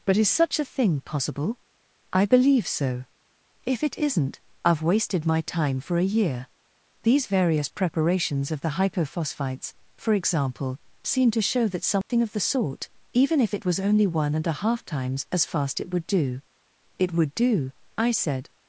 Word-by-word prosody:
"But 195 0 +3
is 215 -1 +5
such 330 -2 +3
a 300 - 0
thing 200 - 0
possible?" 145 - -3 0.5
"I 185 +2 +4
believe 255 +2 +5
so. 130 -3 -2 0.6
If 255 0 -1
it 300 - -1
isn't, 185 - 0 0.2
I've 170 -2 +4
wasted 180 -1 +1
my 160 0 +2
time 150 -5 -1
for 170 +6 -2
a 185 +3 +1
year. 160 - 0 0.6
These 260 +4 +4
various 170 -7 +2
preparations 165 -5 0
of 155 -3 -4
the 160 0 -3
hypophosphites, 155 -7 -2 0.2
for 220 - +1
example, 140 -7 -1 0.2
seem 260 -2 +3
to 225 0 0
show 235 +2 +2
that 180 -4 -5
something 210 +4 +1
of 230 -3 -2
the 215 - -2
sort... 195 - -1 0.2
Even 275 +4 +4
if 215 -3 +1
it 200 - -4
was 180 +1 +1
only 210 +2 +4
one 155 -4 0
and 155 - -2
a 160 -3 -2
half 230 +2 0
times 135 -3 -4
as 180 -3 +4
fast 140 -4 -2
it - - -7
would 175 -2 -2
do." 140 -9 0 0.6
"It 180 -1 +1
WOULD 160 -4 +1
do," 210 - +1 0.3
I 235 +2 +2
said. 140 - -1
180 Hz, 175 wpm, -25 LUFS, 145-220 Hz, 0.6 s, is